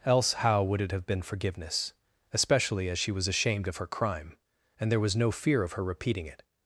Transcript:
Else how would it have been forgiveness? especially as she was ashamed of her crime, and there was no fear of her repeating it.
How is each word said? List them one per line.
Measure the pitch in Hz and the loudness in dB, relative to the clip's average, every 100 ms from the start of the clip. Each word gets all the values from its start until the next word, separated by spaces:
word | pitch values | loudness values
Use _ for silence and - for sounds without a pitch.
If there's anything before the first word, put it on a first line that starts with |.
Else | 135 127 120 | 6 4 4
how | - 117 104 | 2 4 4
would | 98 101 | 2 0
it | 98 | 0
have | 95 | -2
been | 90 95 | -2 -4
forgiveness? | 90 98 98 90 82 - - _ _ _ _ | -4 -4 -4 -4 -6 -4 -4 _ _ _ _
especially | - - 135 - 101 92 | -2 4 2 4 0 -2
as | 90 | -2
she | - | -2
was | 95 95 | -2 -2
ashamed | - 120 104 92 | 0 0 0 -4
of | |
her | - 90 | -6 -8
crime, | - 110 82 78 - _ _ _ _ | -2 -2 -2 -10 -20 _ _ _ _
and | 110 | 0
there | 113 | 2
was | 104 101 | 2 2
no | 117 | 0
fear | - 156 139 | 2 2 2
of | 87 | 0
her | - | -2
repeating | 92 90 123 101 | -4 -2 -2 -2
it. | 78 - _ _ | -6 -14 _ _